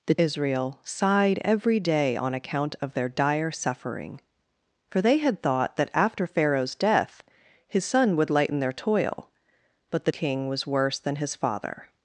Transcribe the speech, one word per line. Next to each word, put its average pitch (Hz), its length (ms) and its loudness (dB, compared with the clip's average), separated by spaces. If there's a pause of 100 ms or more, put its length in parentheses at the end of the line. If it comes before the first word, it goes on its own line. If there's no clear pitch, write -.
The 160 100 4
Israel 139 640 0
sighed 196 600 2
every 220 340 2
day 151 380 2
on 127 180 -2
account 143 480 -4
of 135 120 -6
their 127 140 0
dire 147 440 0
suffering, 120 680 -6 (680)
for 190 100 0
they 233 180 4
had 285 240 0
thought 131 340 0
that - 180 -2
after 185 320 0
Pharaoh's 143 480 0
death - 480 0 (460)
his 196 160 0
son 247 320 2
would 151 140 2
lighten 147 300 2
their 131 120 0
toil, - 560 -2 (600)
but 120 160 -2
the 156 60 4
king 135 400 -2
was 135 180 -4
worse 135 320 0
than 143 200 -4
his 143 180 -4
father. - 540 -6 (140)